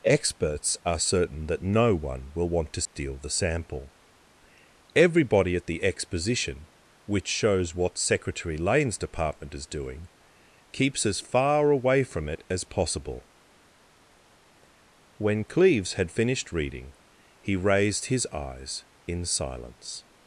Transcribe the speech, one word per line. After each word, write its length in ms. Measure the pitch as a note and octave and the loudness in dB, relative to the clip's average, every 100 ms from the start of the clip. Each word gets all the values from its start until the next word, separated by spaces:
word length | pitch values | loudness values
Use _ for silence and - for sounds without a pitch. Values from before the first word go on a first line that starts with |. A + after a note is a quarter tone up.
"Experts 720 | - D3 - - D#2+ D2 - - | 4 4 2 -2 -2 -2 -4 -2
are 140 | F2 E2 | -2 0
certain 480 | - F#2 E2 C#2+ | 2 2 2 -2
that 160 | D#2 E2 | -4 -2
no 340 | F#2 G#2+ A#2+ | 2 4 4
one 360 | F2+ C#2+ C2 C2+ | 2 -2 -8 -8
will 160 | E2 F2 | -2 0
want 240 | E2+ E2 | 0 -2
to 80 | - | -6
steal 360 | - - C2+ C2+ | -6 -6 -8 -8
the 120 | - | -6
sample. 640 | - F2+ E2 E2 C#2 C2 _ _ _ _ _ - - - _ _ | -2 -2 -2 -6 -10 -12 _ _ _ _ _ -20 -20 -20 _ _
Everybody 600 | - F3 E3+ C3 G#2 F2+ | 4 6 6 4 4 4
at 120 | F2 - | 0 -2
the 160 | D#2+ | 0
Exposition, 880 | F#2+ - - F2 F#2 A#2+ - C#2 D2+ _ _ _ | 0 0 -6 -4 -2 -2 -4 -8 -14 _ _ _
which 220 | - G2+ - | -2 -2 -2
shows 480 | - A2 F#2+ F2 | 0 2 2 0
what 240 | E2+ F2+ - | 0 -2 0
Secretary 580 | - G2+ - - F2 D#2 | 0 0 0 -6 -6 -2
Lane's 400 | F2 C3+ C3+ - | 2 2 2 -2
department 560 | - - D#2 - D2 | -6 -2 -4 -4 -12
is 140 | C#2+ C#2 | -12 -10
doing, 420 | D#2 C2 C2+ F2 _ _ _ _ _ _ | -8 -8 -10 -16 _ _ _ _ _ _
keeps 340 | - C3+ - | -2 0 2
as 140 | G#3+ - | -2 -2
far 500 | - B2 C#3 D3+ D3 | 0 2 4 4 4
away 340 | C#3+ C3 C3+ | 4 4 2
from 240 | B2+ E2 D2+ | 2 -4 -4
it 160 | D#2+ - | -8 -6
as 140 | F#2 | -6
possible." 640 | - - E2+ - C#2 B1 - _ _ _ _ _ _ _ _ _ _ _ _ _ _ _ _ _ _ _ | -4 -2 -2 -2 -6 -10 -12 _ _ _ _ _ _ _ _ _ _ _ _ _ _ _ _ _ _ _
When 260 | G#2 G#2+ | 0 0
Cleves 500 | G#2+ - F#3+ B2+ F#2 | 0 4 6 6 0
had 180 | - F2 | -2 -2
finished 440 | - A#2 C3 - | 0 0 0 -4
reading, 420 | E2+ C#2 C2 C2 - _ _ _ _ | -4 -4 -8 -14 -20 _ _ _ _
he 140 | - F#2+ | -2 0
raised 500 | G2 G2 G#2 G2 - | 2 4 2 -2 -2
his 220 | B2+ - | -2 -2
eyes 580 | D#2+ C#2 B1+ C2 - - _ - | -6 -10 -12 -12 -14 -14 _ -8
in 180 | F2 F2 | -6 -2
silence. 760 | - C2+ B1+ A#1+ - - - _ _ | -4 -4 -8 -12 -16 -16 -16 _ _